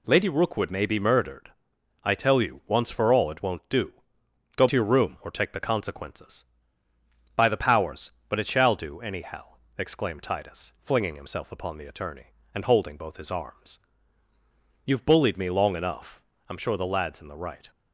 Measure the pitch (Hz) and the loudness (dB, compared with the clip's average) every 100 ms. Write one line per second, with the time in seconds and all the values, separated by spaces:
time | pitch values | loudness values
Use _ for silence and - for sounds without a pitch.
0 | - 156 196 143 175 - 87 95 101 107 | 4 4 4 2 0 0 -2 0 0 2
1 | 101 127 - 69 - _ _ _ _ _ | 4 4 2 -10 -20 _ _ _ _ _
2 | 101 101 135 135 90 65 - 110 117 - | -2 0 2 2 0 -6 -2 0 0 0
3 | 113 127 78 78 95 87 _ 131 87 _ | 4 4 2 -2 -4 -6 _ 0 0 _
4 | _ _ _ _ _ - 127 127 104 131 | _ _ _ _ _ 2 4 4 4 4
5 | 92 - 85 - 104 - - 110 98 - | 2 -2 -12 -6 -6 -4 -2 -2 -2 -10
6 | 76 - - - _ _ _ _ _ _ | -12 -14 -18 -20 _ _ _ _ _ _
7 | _ _ _ - 113 107 - 117 85 69 | _ _ _ 2 2 2 4 4 2 -6
8 | - _ _ 104 101 131 127 104 76 78 | -14 _ _ -4 0 4 4 2 -4 -10
9 | 113 95 - - - _ _ - 95 - | -10 -10 -10 -14 -16 _ _ -10 -8 -4
10 | 98 76 - 82 - - - _ - 131 | -6 -6 -6 -8 -8 -16 -16 _ 0 0
11 | 95 73 69 87 - - 92 76 71 - | 0 -6 -8 -8 -8 -10 -10 -10 -14 -8
12 | 92 69 - _ _ 101 98 117 92 73 | -8 -8 -20 _ _ -6 2 2 2 -10
13 | 80 - 80 90 65 _ - - _ _ | -12 -12 -8 -6 -8 _ -18 -18 _ _
14 | _ _ _ _ _ _ _ _ - 135 | _ _ _ _ _ _ _ _ -4 -2
15 | - 160 127 90 90 92 101 85 90 64 | 4 6 4 0 -2 2 2 2 -4 -6
16 | - - _ _ _ 92 - 101 92 95 | -12 -20 _ _ _ -8 -4 -2 -2 -2
17 | 85 - 76 73 87 71 - _ _ | -2 -8 -16 -10 -10 -10 -20 _ _